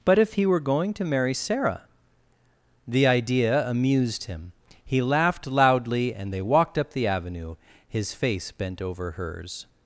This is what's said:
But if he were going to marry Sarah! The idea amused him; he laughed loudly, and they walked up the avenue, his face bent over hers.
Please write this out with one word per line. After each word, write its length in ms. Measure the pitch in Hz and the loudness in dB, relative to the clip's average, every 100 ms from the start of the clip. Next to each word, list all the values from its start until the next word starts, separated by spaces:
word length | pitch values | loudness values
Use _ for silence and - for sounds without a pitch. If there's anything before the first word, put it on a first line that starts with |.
But 160 | - 190 | 4 4
if 140 | 214 | 4
he 120 | - | 2
were 140 | 196 175 | 2 2
going 340 | 135 139 190 | 2 0 -2
to 100 | 208 | -4
marry 280 | 180 135 127 | -2 0 0
Sarah! 480 | 131 - 233 214 87 - _ _ _ _ _ _ _ _ _ - | -2 -4 -2 -2 -4 -12 _ _ _ _ _ _ _ _ _ -2
The 180 | 123 | 2
idea 640 | 135 123 117 127 113 139 117 | 4 4 2 2 2 2 0
amused 540 | 120 131 135 123 107 | 0 2 2 0 -4
him; 280 | - 82 87 _ _ - | -10 -12 -12 _ _ -20
he 160 | - 131 | -4 -2
laughed 460 | 123 143 170 - | 0 2 2 -2
loudly, 680 | 143 135 135 127 117 120 123 | -4 4 6 4 2 0 -2
and 220 | 98 98 | -4 -6
they 80 | 95 | -4
walked 380 | 98 147 165 - | 2 2 2 -2
up 140 | 143 | -4
the 120 | 135 | -2
avenue, 520 | 110 95 87 87 80 80 _ - _ | 0 0 -4 -8 -10 -12 _ -20 _
his 240 | 113 101 | -6 -4
face 400 | - 131 95 - | -2 -2 -2 -6
bent 300 | - 95 90 | -6 -6 -4
over 300 | 92 90 87 | -6 -6 -8
hers. 560 | 80 85 85 85 - - _ | -6 -8 -8 -12 -14 -16 _